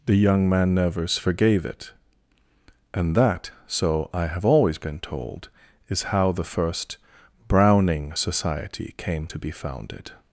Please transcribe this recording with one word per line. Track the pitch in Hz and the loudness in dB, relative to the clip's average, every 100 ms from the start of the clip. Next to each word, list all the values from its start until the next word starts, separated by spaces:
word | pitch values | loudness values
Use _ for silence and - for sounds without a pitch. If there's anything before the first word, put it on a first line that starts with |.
The | - | 2
young | 101 101 98 95 | 4 4 4 4
man | 92 92 | 4 4
nevers | 92 90 85 85 - | 2 2 -2 -4 -2
forgave | - 87 110 101 | -2 2 4 4
it. | 57 - - _ _ _ _ _ _ _ _ _ _ | 0 -10 -18 _ _ _ _ _ _ _ _ _ _
And | 101 85 | -2 0
that, | 85 123 87 - - - | 4 2 0 -8 -18 -10
so | - 87 80 - | -2 0 0 -2
I | 87 82 | -4 -4
have | 82 | 0
always | 104 151 98 78 | 4 4 4 -2
been | 82 76 | -8 -10
told, | - 73 58 50 - _ _ _ _ | -8 -8 -8 -12 -16 _ _ _ _
is | 101 | -6
how | - 98 95 | -2 0 2
the | 87 | 0
first | 82 - 82 - - - _ - _ _ _ | -4 -2 -2 -2 -10 -14 _ -20 _ _ _
Browning | 95 101 101 92 78 73 | 4 6 6 4 0 -4
Society | 73 - - 85 76 - - - - | -6 -4 -2 -4 -4 -8 -10 -12 -8
came | - 80 78 | -6 -4 -6
to | - | -8
be | 78 | -8
founded. | - 73 65 53 50 - - _ | -8 -10 -8 -12 -14 -16 -20 _